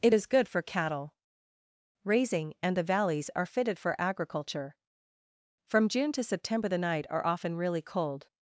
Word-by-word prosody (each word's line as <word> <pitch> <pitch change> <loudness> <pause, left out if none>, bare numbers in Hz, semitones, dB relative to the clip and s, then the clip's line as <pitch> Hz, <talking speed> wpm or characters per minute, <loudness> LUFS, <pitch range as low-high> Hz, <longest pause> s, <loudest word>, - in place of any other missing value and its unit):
It 230 0 +8
is 210 -1 +5
good 260 +1 +5
for 175 - 0
cattle 155 -4 -3 0.9
raising, 205 -8 +2
and 180 +1 +1
the 180 - +3
valleys 175 -5 +1
are 180 - +1
fitted 220 -1 -1
for 170 - -1
agriculture. 155 -5 -3 0.9
From 220 0 +4
June 270 +6 +1
to 265 -4 -1
September 220 +1 -1
the 180 - +1
night 170 -4 -1
are 160 +1 -2
often 170 0 0
really 175 -1 -1
cold. 150 -4 -4
180 Hz, 165 wpm, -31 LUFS, 160-215 Hz, 0.9 s, It